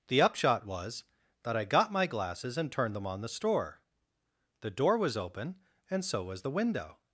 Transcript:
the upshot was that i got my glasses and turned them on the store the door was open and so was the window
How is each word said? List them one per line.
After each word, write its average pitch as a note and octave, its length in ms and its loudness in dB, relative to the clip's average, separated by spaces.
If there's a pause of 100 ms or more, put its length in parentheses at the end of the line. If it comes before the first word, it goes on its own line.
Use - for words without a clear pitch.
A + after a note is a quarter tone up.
the C3 140 4
upshot A#2+ 440 4
was F#2+ 380 -6 (400)
that A2+ 140 0
i G#2+ 80 0
got F#3+ 260 4
my F#3+ 140 2
glasses A#2 520 -4
and D#3+ 140 -2
turned A2 240 0
them G2 120 -4
on F#2+ 140 -4
the A2+ 80 -6
store D#3+ 520 -2 (800)
the A2 100 -6
door D#3 260 2
was D3+ 200 0
open G2+ 420 -6 (300)
and F#3+ 160 -2
so F#2+ 200 -2
was F#2+ 180 -8
the C3+ 80 -4
window D3 500 -2 (140)